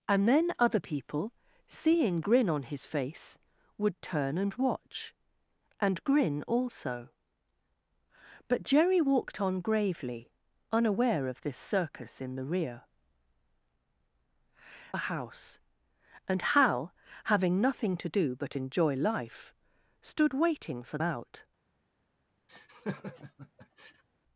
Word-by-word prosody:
And 200 0 +4
then 315 +8 +5
other 235 -2 +5
people, 150 - -5 0.4
seeing 300 - +3
grin 230 +1 +5
on 145 -3 -1
his 135 +2 -4
face, 145 0 -3 0.4
would 210 -3 0
turn 145 -2 -1
and 195 0 0
watch, 260 +1 -2 0.7
and 195 -4 +1
grin 170 - +3
also. 230 - -2 1.4
But 245 0 +1
Jerry 340 +6 +5
walked 275 -7 +1
on 185 -2 0
gravely, 175 - -2 0.4
unaware 225 - +2
of 130 0 -7
this 145 -4 -4
circus 180 -9 -2
in 130 0 -6
the 130 - -5
rear. 145 -6 -3 2.1
A - - -4
house; - - -5 0.7
and 185 -1 0
Hal, 180 - +4 0.3
having 190 -3 +3
nothing 225 -8 +1
to 175 - -5
do 155 -7 +1
but 140 +2 -6
enjoy 140 +3 +1
life, 210 +12 -3 0.5
stood 300 -3 +2
waiting 290 - 0
for 150 - -6
out. 165 -8 -4
185 Hz, 105 wpm, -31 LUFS, 145-240 Hz, 2.1 s, then